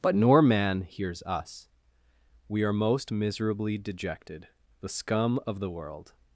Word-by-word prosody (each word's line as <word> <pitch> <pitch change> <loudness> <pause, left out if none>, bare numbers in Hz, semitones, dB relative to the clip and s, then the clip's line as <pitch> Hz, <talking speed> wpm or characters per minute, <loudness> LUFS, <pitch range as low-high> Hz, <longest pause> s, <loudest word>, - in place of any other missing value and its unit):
But - - +3
nor 125 +9 +8
man 100 -8 +4
hears 90 0 -7
us, - - -7 0.8
we 105 0 -1
are 105 -1 +1
most 110 +6 0
miserably 105 0 -2
dejected, 100 -3 -9 0.3
the - - -9
scum 115 +4 0
of 110 -3 -6
the 100 -1 -4
world. 75 -3 -12
105 Hz, 140 wpm, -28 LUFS, 95-110 Hz, 0.8 s, nor